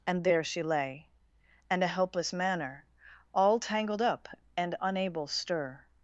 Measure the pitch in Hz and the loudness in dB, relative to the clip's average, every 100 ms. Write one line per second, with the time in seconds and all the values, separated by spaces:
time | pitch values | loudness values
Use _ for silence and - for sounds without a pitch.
0 | - 180 175 165 151 175 160 151 135 139 | -2 0 4 2 2 -4 -2 0 -2 -8
1 | - _ _ _ _ _ _ 180 180 175 | -20 _ _ _ _ _ _ 0 2 2
2 | 185 180 165 180 185 175 135 139 _ _ | 2 0 -2 -2 0 0 -4 -10 _ _
3 | - - _ 190 196 233 - 214 214 208 | -20 -20 _ 4 6 4 0 -2 -2 0
4 | 233 151 - - _ - 175 165 190 190 | 0 0 -6 -20 _ -4 -2 -2 -2 0
5 | 190 165 147 - - 170 135 135 _ _ | -2 -4 -6 -6 -4 -4 -4 -10 _ _